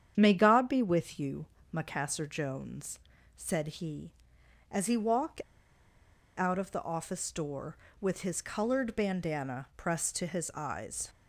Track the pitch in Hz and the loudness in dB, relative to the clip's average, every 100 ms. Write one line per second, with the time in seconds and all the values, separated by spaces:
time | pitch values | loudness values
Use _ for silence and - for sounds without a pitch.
0 | - - 208 185 214 233 254 262 208 170 | -2 6 8 10 8 8 6 2 4 2
1 | - - 139 143 151 - - 165 151 156 | 2 -6 -4 -4 -10 -16 -8 -6 -4 -4
2 | 147 - 147 - 139 135 135 190 - - | -4 -4 -4 -4 -4 -4 -8 -10 -10 -14
3 | - - - - - 165 151 - 165 147 | -18 -20 -20 -12 -2 -2 -2 -6 -8 -8
4 | 165 - - - - - - 202 190 233 | -12 -18 -20 -20 -20 -20 -6 -2 0 0
5 | 214 233 320 - - - _ _ - - | 2 2 0 -6 -14 -16 _ _ -20 -20
6 | - - _ - 185 185 190 - - 165 | -20 -20 _ -2 0 0 -2 -6 -4 -6
7 | - 180 - - 147 139 160 - - - | -6 -6 -6 -6 -6 -6 -8 -12 -20 -4
8 | 196 180 190 165 - - 220 262 233 220 | -2 -2 -4 -4 -6 -2 2 2 0 0
9 | 202 185 170 151 135 127 135 - 175 165 | 0 0 -2 -2 -4 -8 -10 -6 -2 -2
10 | - - 175 175 - - 147 92 107 - | -2 -4 -4 -4 -4 -6 -6 -6 -8 -8
11 | - - | -10 -12